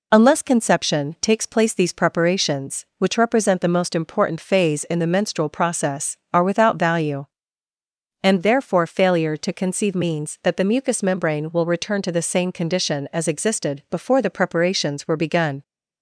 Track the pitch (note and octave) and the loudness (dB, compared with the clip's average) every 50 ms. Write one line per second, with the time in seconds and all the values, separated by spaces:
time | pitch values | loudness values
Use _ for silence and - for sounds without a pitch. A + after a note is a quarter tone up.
0 | _ _ G#3+ G#3+ A3+ C4 D#4 - - - C4 A3+ - - F3+ E3 - - E3 D3+ | _ _ 6 6 8 6 4 2 0 0 0 0 4 2 0 2 2 -2 -2 -2
1 | C#3+ C#3+ E3 _ - - A3 A3 - _ - A#3 A3 A3 - - F3+ E3+ - - | -2 -4 -6 _ 0 0 0 0 -2 _ 0 0 0 2 2 0 0 0 0 0
2 | F#3 E3 - E3+ E3+ F3 F#3 G3 - - D3 C#3 C3+ C#3 - - - _ _ _ | -2 0 2 2 0 2 2 0 0 -2 -2 -4 -4 -8 -10 -12 -12 _ _ _
3 | F#3+ F#3 - A#3 A3+ A#3 - A3+ G#3+ G#3 F#3 F3 - E3+ F3 F3 F3 - - E3+ | -2 -2 2 0 0 2 2 2 2 2 2 2 2 0 2 0 0 0 -4 -4
4 | D#3+ - - G#3+ G3+ - E3 D#3+ - - G3+ F#3+ F3 D#3 D3+ D3 - - E3+ E3+ | -4 -4 -2 -2 0 0 -2 -8 -4 0 2 2 2 2 0 -2 -4 -4 -2 -2
5 | E3 E3+ F3 G3 G#3+ - - - D#3 D3+ - - F3+ E3+ E3 - - D3 C#3 C#3+ | 0 0 0 0 -2 -2 -2 -4 -4 -4 -2 -2 -2 -2 0 -2 -2 -4 -4 -4
6 | - - - _ _ _ - F3 F3+ F#3+ G3 - A3 A3+ - D#3+ F3+ E3 E3 E3+ | -8 -10 -10 _ _ _ 0 2 2 2 2 4 2 2 2 0 0 0 0 0
7 | D#3 D3+ C#3+ C#3 C#3 _ _ _ _ _ _ _ _ _ _ _ _ _ _ _ | 0 -2 -4 -6 -8 _ _ _ _ _ _ _ _ _ _ _ _ _ _ _
8 | _ _ _ _ - F#3+ G3 F#3 E3 G3+ A#3 C4+ C4 - - F3+ E3+ - - - | _ _ _ _ 2 2 2 4 2 2 2 2 0 0 0 0 0 0 0 2
9 | F#3+ F#3 F3+ E3+ D#3+ D#3 D#3 D3 - - E3+ - F#3+ F#3 F3+ - G#3+ G3+ F3+ F3+ | 2 4 4 2 0 0 -2 -4 -4 -6 -4 -2 -4 -4 -2 0 -2 -2 0 0
10 | F3 E3+ D#3+ D3+ D3+ D3+ - _ - F3+ E3+ - F#3+ G3 A3+ C4+ - - A#3 - | -2 -2 -2 -4 -6 -8 -10 _ -2 -2 0 0 0 2 2 0 0 -2 -2 0
11 | - F#3+ F#3 F#3 F3 D#3+ D3+ D3+ D#3 D#3+ E3 E3+ E3 E3+ E3+ E3+ - - G#3 G3 | 0 -2 -2 0 0 -2 -2 -2 -4 -2 -2 -2 0 0 -2 -2 -2 -4 -4 -4
12 | F#3+ F#3 E3+ E3+ E3 - - F#3 F3+ F#3 - - F3 D#3+ F3+ F3+ - - D#3 C#3+ | -2 -2 -2 -2 -4 0 -2 -2 -2 -2 -4 -4 -4 -2 -2 -2 -2 -2 -4 -4
13 | C#3 - - E3+ E3 F3 D3+ - - G#3+ A3+ - - D#3 C#3 C#3 _ _ - E3+ | -6 -6 -6 -4 -2 -2 -4 -2 -2 -2 -2 -2 -4 -4 -6 -6 _ _ -8 -8
14 | - - B3 C4+ A3 F#3 _ - F#3+ - - E3+ E3+ F3+ G3 - - D#3 C#3+ C#3+ | 0 2 2 2 2 0 _ -2 -2 0 2 0 0 2 0 -2 -2 -2 -4 -6
15 | - - D#3+ D3+ E3 D3+ - E3+ E3 D3+ C#3 C#3 - _ _ _ _ _ _ _ | -4 -4 -2 -2 -2 0 0 0 0 -2 -4 -8 -12 _ _ _ _ _ _ _